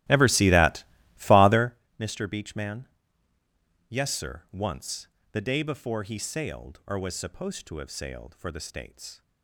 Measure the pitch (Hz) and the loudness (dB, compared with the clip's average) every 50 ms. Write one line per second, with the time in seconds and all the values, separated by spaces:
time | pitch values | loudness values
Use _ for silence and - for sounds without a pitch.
0 | _ - 135 139 143 110 - - 107 95 90 87 82 71 - - - _ _ _ | _ 2 4 4 6 4 4 4 4 6 8 8 6 6 2 -4 -20 _ _ _
1 | _ _ _ _ - - 107 98 98 101 104 113 120 120 _ _ _ _ _ - | _ _ _ _ 4 8 8 10 10 8 6 4 0 -2 _ _ _ _ _ -10
2 | 110 107 - - 110 95 107 104 101 - - 107 104 104 104 120 127 _ _ _ | -10 -10 -6 -8 -8 -8 -8 -10 -10 -10 -10 -10 -10 -10 -10 -12 -16 _ _ _
3 | _ _ _ _ _ _ _ _ _ _ _ _ _ _ _ _ _ _ 113 127 | _ _ _ _ _ _ _ _ _ _ _ _ _ _ _ _ _ _ -6 -6
4 | 143 139 - - - 64 65 82 _ _ - 92 104 101 73 65 - - - - | -4 -4 -6 -8 -8 -10 -12 -14 _ _ -8 -6 -6 -6 -6 -8 -10 -12 -12 -14
5 | - _ _ _ _ _ _ 110 101 127 131 151 156 151 143 - - 123 113 107 | -14 _ _ _ _ _ _ -8 -6 -4 -4 -4 -4 -6 -10 -10 -8 -8 -6 -6
6 | 101 98 113 104 - - - 156 156 104 67 58 60 65 - _ _ - 101 98 | -6 -8 -10 -10 -10 -10 -8 -8 -8 -8 -10 -12 -14 -18 -20 _ _ -8 -8 -6
7 | 92 92 - - - 87 - - 180 202 190 - - - 82 76 71 67 - - | -6 -6 -8 -8 -12 -12 -12 -10 -12 -10 -10 -12 -14 -12 -12 -12 -12 -12 -12 -12
8 | - 67 64 60 57 - _ _ - 90 78 78 - - _ - 58 50 _ _ | -12 -10 -12 -14 -16 -20 _ _ -12 -12 -10 -10 -14 -12 _ -14 -14 -14 _ _
9 | - - - _ _ _ _ _ | -20 -20 -20 _ _ _ _ _